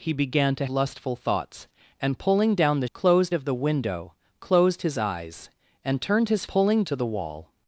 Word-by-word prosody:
He 160 - -2
began 140 -1 +1
to 140 - -3
lustful 135 -2 -3
thoughts 125 - -4 0.3
and 135 -1 -1
pulling 205 +3 +2
down 150 -4 +3
the 125 - -2
closed 180 -1 +3
of 160 -6 -1
the 135 -2 -2
window 115 - -3 0.3
closed 180 0 +3
his 165 -4 -2
eyes 85 -6 -5 0.3
and 135 0 -1
turned 215 - +1
his 215 -4 0
pulling 205 +2 +2
to 155 -6 -4
the 125 -3 -2
wall. 80 -9 -7
140 Hz, 180 wpm, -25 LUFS, 125-180 Hz, 0.3 s, down